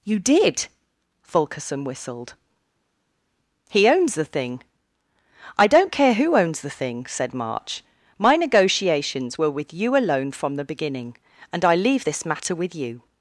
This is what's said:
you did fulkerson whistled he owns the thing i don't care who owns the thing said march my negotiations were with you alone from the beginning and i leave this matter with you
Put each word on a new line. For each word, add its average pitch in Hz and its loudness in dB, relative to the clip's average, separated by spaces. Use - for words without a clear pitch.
you 214 -2
did 262 2
fulkerson 147 -4
whistled 127 -12
he 208 4
owns 330 4
the 151 -2
thing 127 -6
i 208 6
don't 330 6
care 269 4
who 302 2
owns 170 2
the 143 -8
thing 127 -8
said - -6
march 113 -8
my 240 4
negotiations 175 0
were 156 0
with 147 -8
you 226 -2
alone 143 0
from 143 -6
the 143 -6
beginning 135 -8
and 180 -2
i 170 6
leave 240 0
this - -4
matter 160 -4
with 170 -6
you 120 -8